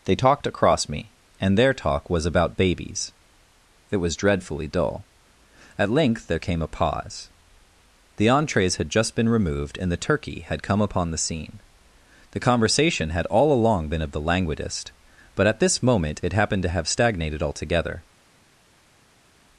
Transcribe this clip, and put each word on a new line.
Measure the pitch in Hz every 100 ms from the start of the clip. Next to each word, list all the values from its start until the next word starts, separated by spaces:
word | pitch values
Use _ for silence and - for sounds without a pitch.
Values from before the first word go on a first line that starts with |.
They | -
talked | 95 131 139 117
across | - 95 101 -
me, | 76 - _ _ _
and | 98 98
their | 135
talk | 127 80 71 -
was | 87
about | 82 87 85 -
babies; | 95 76 - 95 - _ _ _ _ _ _ _ _
it | 104
was | 85
dreadfully | 76 101 101 - 73 76
dull. | 90 65 - - _ _ _ _ _ - -
At | 101
length | 135 143 113
there | - 82
came | - 85
a | 78
pause. | - 82 - - - - _ _ _ _ _ _ _ _
The | - 107
entrees | 135 156 117 92 -
had | 78
just | 107 113
been | - 113
removed, | 113 90 71 71 -
and | 90
the | 85
turkey | - 151 - 71
had | - 78
come | - 101
upon | 104 98 85
the | 80
scene. | - 82 - - - _ _ _ _ - _
The | 101
conversation | 127 123 110 - 160 - 80
had | 90 -
all | 107 151
along | 131 113 98 78
been | 82
of | 76
the | 78
languidest, | 78 90 85 73 - - - - _ - -
but | -
at | 98 -
this | 185 -
moment | 123 113 76 76
it | 87
happened | 101 104 101
to | 87
have | 90 82
stagnated | - 120 95 78 78
altogether. | 78 - 78 85 80 82 _ _ _ _ _ _ _ _ _ _ _ _ _ _ _